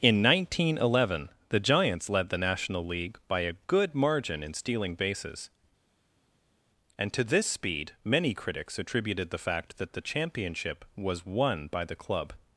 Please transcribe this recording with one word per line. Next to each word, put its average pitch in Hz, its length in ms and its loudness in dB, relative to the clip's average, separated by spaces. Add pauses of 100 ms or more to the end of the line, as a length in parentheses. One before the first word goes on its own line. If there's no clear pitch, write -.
In 107 220 8
nineteen 165 560 4
eleven 117 500 2 (200)
the 107 100 2
Giants 131 500 2
led 95 220 2
the 90 80 -2
National 92 480 -2
League 87 320 -4 (100)
by 90 140 0
a 87 100 0 (160)
good 185 260 2
margin 135 480 0
in 76 120 -8
stealing 104 400 -2
bases, - 560 -4 (1500)
and 101 160 -2
to 131 80 0
this 147 240 2
speed 78 460 -2 (120)
many 135 300 2
critics - 460 -6
attributed 98 500 -2
the - 80 -4
fact - 400 -4
that 95 160 -6
the - 80 -6
championship 95 800 -4 (120)
was 90 280 -4
won 98 440 -2
by 87 160 -4
the 82 100 -8
club. 82 400 -6 (220)